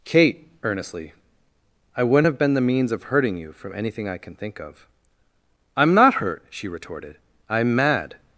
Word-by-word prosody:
"Kate," 160 Hz, -1 st, +3 dB, 0.2 s
earnestly, 95 Hz, -6 st, -6 dB, 0.8 s
"I 125 Hz, -, 0 dB
wouldn't 140 Hz, +6 st, +4 dB
have 160 Hz, -6 st, +1 dB
been 145 Hz, -1 st, +2 dB
the 135 Hz, -, +1 dB
means 125 Hz, 0 st, 0 dB
of 115 Hz, -, -5 dB
hurting 125 Hz, -8 st, 0 dB
you 80 Hz, -2 st, -13 dB
from 95 Hz, -, -15 dB
anything 110 Hz, +1 st, -7 dB
I 95 Hz, -2 st, -6 dB
can 85 Hz, -, -18 dB
think 105 Hz, 0 st, -12 dB
of." 75 Hz, -1 st, -16 dB, 0.9 s
"I'm 150 Hz, +6 st, +4 dB
not 255 Hz, +4 st, +8 dB
hurt," -, -, -5 dB
she -, -, -10 dB
retorted, -, -, -13 dB, 0.3 s
"I'm 115 Hz, +2 st, 0 dB
mad." 145 Hz, +4 st, +1 dB
120 Hz, 170 wpm, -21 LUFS, 100-145 Hz, 0.9 s, not